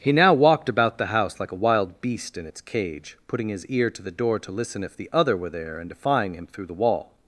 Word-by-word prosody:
He 140 - +3
now 180 +6 +8
walked 155 +2 +6
about 115 -2 +2
the 105 - -3
house 110 -6 0
like - - -6
a 90 - -9
wild 110 -6 +2
beast 120 -3 -5
in 85 -3 -10
its 80 - -14
cage, - - -6
putting 115 -3 -4
his 100 -4 -7
ear 125 -3 0
to - - -14
the 95 -1 -10
door 115 +3 0
to 95 - -13
listen 115 0 -6
if 95 - -9
the - - -12
other 170 +1 +4
were 90 -1 -6
there 80 -2 -9
and 85 +1 -11
defying 120 -9 0
him 85 0 -14
through 95 -2 -12
the 90 - -11
wall. - - -1
110 Hz, 265 wpm, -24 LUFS, 90-125 Hz, -, now